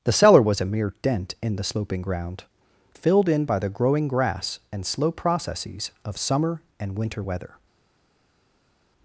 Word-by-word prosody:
The -, -, +2 dB
cellar 210 Hz, -7 st, +10 dB
was 105 Hz, -3 st, +1 dB
a -, -, -1 dB
mere 105 Hz, 0 st, -3 dB
dent 105 Hz, -9 st, -2 dB
in 110 Hz, -4 st, -2 dB
the 100 Hz, -, -5 dB
sloping 100 Hz, -2 st, -3 dB
ground; 90 Hz, 0 st, -6 dB, 0.5 s
filled 190 Hz, +2 st, +3 dB
in 150 Hz, -1 st, +3 dB
by 100 Hz, -, 0 dB
the 100 Hz, 0 st, -3 dB
growing 135 Hz, +9 st, +1 dB
grass 130 Hz, 0 st, -1 dB
and 100 Hz, -3 st, -8 dB
slow 155 Hz, -, 0 dB
processes 170 Hz, 0 st, -3 dB
of 105 Hz, -2 st, -8 dB
summer 160 Hz, +4 st, 0 dB, 0.2 s
and 100 Hz, -1 st, -7 dB
winter 110 Hz, -1 st, -4 dB
weather. 95 Hz, -3 st, -8 dB
110 Hz, 160 wpm, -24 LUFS, 95-150 Hz, 0.5 s, cellar